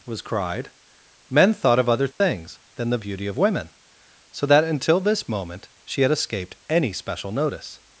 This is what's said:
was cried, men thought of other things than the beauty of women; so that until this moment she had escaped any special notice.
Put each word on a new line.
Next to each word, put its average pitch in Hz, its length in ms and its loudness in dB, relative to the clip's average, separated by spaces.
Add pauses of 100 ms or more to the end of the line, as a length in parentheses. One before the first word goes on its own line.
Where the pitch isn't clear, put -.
was 117 160 -8
cried, 98 500 -4 (580)
men 165 240 6
thought 123 260 4
of 123 100 2
other 120 180 2
things 117 520 -2 (160)
than 117 140 -4
the 120 80 0
beauty 101 300 -6
of 101 100 -6
women; 151 320 0 (600)
so - 160 -4
that 143 160 6
until 160 360 2
this 202 300 -2
moment 95 400 -6 (160)
she - 160 -4
had 131 100 4
escaped 104 440 -4 (140)
any 156 220 2
special 95 400 -8
notice. 117 500 -6 (200)